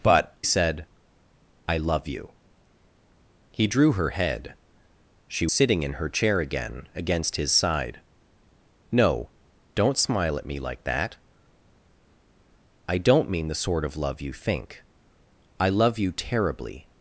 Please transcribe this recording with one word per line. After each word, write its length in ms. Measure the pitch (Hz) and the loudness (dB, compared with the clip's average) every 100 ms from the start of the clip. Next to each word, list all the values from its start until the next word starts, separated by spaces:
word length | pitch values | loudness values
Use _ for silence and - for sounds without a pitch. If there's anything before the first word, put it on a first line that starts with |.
"But 360 | - 82 - _ | 6 4 4 _
said 440 | - 95 82 80 80 _ _ _ _ _ _ _ - | -2 2 2 -2 -10 _ _ _ _ _ _ _ -4
"I 80 | 82 | -2
love 320 | 80 78 76 | 0 -2 -2
you." 260 | 65 - _ _ _ _ _ _ _ _ _ _ _ _ | -10 -12 _ _ _ _ _ _ _ _ _ _ _ _
He 160 | - 107 | 0 2
drew 240 | 120 151 | 4 4
her 160 | 98 78 | 4 -2
head 480 | 98 85 58 - - _ _ _ _ _ _ _ | 0 -2 -2 -8 -18 _ _ _ _ _ _ _
she 180 | - 82 | -4 -2
sitting 320 | - 131 92 | 2 2 2
in 120 | 71 | 0
her 140 | 71 78 | -4 -6
chair 320 | - 110 98 | 0 0 0
again 480 | 71 67 57 62 - | -2 -4 -6 -10 -12
against 420 | - 85 85 80 - | -8 -2 -2 -2 -4
his 160 | 73 | 0
side. 500 | - 90 78 60 - _ _ _ _ _ _ _ _ _ | 0 2 -2 -4 -10 _ _ _ _ _ _ _ _ _
"No, 400 | 120 101 62 58 _ _ _ _ | 4 4 2 -6 _ _ _ _
don't 240 | - 110 139 | 0 2 2
smile 400 | - 110 85 73 | 0 0 0 -2
at 80 | - | -4
me 140 | 69 | -6
like 240 | 64 62 | -6 -6
that; 320 | - 64 101 - _ _ _ _ _ _ _ _ _ _ _ _ _ _ _ _ - | -4 -4 -4 -8 _ _ _ _ _ _ _ _ _ _ _ _ _ _ _ _ -4
I 100 | 90 | 2
don't 320 | 90 143 - | 6 4 4
mean 200 | 90 78 | -2 -2
the 60 | |
sort 300 | 76 - 82 | -4 -2 -2
of 120 | 73 73 | -2 -4
love 240 | 71 69 | -4 -4
you 120 | 71 | -8
think. 520 | 65 - 80 - - _ _ _ _ _ _ _ _ | -6 -2 -2 -4 -20 _ _ _ _ _ _ _ _
I 100 | 95 | 0
love 300 | 98 117 113 | 4 2 2
you 140 | 95 | -4
terribly. 760 | - - 120 90 65 58 50 - _ | -4 -4 0 0 -2 -10 -12 -20 _